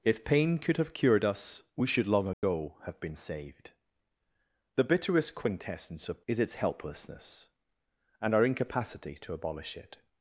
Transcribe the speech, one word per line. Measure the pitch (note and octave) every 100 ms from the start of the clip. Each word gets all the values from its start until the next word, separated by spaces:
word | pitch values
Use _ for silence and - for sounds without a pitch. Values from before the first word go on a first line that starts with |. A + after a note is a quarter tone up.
If | A2+ A2
pain | - D3 D#3+ E3
could | - E3
have | D#3
cured | - C3+ G#2+
us | G#2 G2 - - _
we | -
should | B2+ - G2+
long | G#2 F#2+
ago | F#2 G2 E2 D#2 -
have | - -
been | E2
saved. | D2+ - D#2 C#2+ - - _ _ _ _ _ _ _ _ _ _
The | -
bitterest | B2+ F3 - E3+ -
quintessence | - A#2 F2+ - E2+ - D#2+ -
of | E2 -
is | A2+
its | A2
helplessness, | - F#2+ - D2+ D2 - D2 - - - _ _ _ _ _ _ _
and | A2
our | A2
incapacity | B2 B2+ B2+ B2+ A2+ - - C#2+
to | -
abolish | D#2+ D#2+ D2+ -
it. | - - - _ _